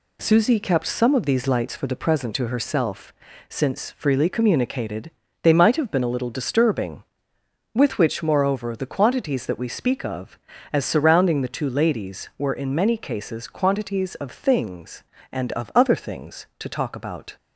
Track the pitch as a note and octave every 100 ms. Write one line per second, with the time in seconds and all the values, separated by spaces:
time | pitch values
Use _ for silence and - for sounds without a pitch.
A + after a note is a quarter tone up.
0 | _ _ - A3 G#3+ A3+ - E3+ - -
1 | A#3+ C#4+ C#3+ C3 C3+ B2 A#2+ - B2+ B2+
2 | - D#3+ - - A#2 A#2+ - C#3+ A#2 G2
3 | - _ - - _ - C#3+ - - -
4 | - C3+ E3 - A3+ D3+ A#2+ - A2 G#2+
5 | A2 _ _ _ E3 E3 F3+ B3+ C4 C3+
6 | B2 B2 B2 A2+ - - A#3 C3 F#2 D2+
7 | _ _ _ _ _ _ _ A3 C#4+ -
8 | D#3+ - D#3 D3 C#3 C3 A#2+ A#2 B2+ -
9 | G#3+ B3+ D3+ C3 - - A#2+ - - C4
10 | A2 F2+ G2 - _ - - D3 - D#3
11 | D#3 E3 F#3+ D3 B2+ - C#3+ B2+ E3 B2
12 | F#2+ F#2+ - _ C#3+ - C3+ C#3+ G#3+ A3+
13 | - A2 - A2+ - - F#3+ G3+ G#3 G3
14 | F#3 - C3+ - - A#3 A2 F2 E2 -
15 | _ - - C3 B2+ - A#2+ A#3 C4+ E3+
16 | - D#2 D2 - - _ C3+ - B2+ -
17 | G#2 F2 - - _